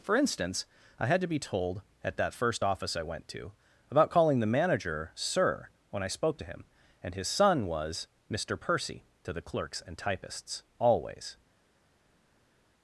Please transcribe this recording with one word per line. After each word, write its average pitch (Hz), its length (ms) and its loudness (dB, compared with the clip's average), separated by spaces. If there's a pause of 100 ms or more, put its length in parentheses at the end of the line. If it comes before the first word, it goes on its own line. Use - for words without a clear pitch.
For 202 140 2
instance, 101 500 2 (340)
I 113 80 2
had 180 140 4
to 180 60 0
be 170 120 0
told, 92 440 -2 (200)
at 95 140 -2
that 87 160 0
first 117 320 0
office 95 320 0
I - 60 -2
went 80 280 -8
to, 65 220 -10 (380)
about 151 220 4
calling 156 300 6
the 110 60 2
manager' 107 680 0
sir' - 540 0 (200)
when 101 140 -4
I 95 40 -2
spoke 156 300 -2
to 82 60 -10
him, - 200 -12 (380)
and 92 120 -6
his 92 140 -4
son 170 380 4
was' 80 400 -4 (220)
Mister 107 300 -2
Percy' - 460 -4 (180)
to 87 100 -6
the 85 100 -6
clerks - 380 -6
and 87 160 -12
typists, - 680 -6 (140)
always. 82 600 0 (1500)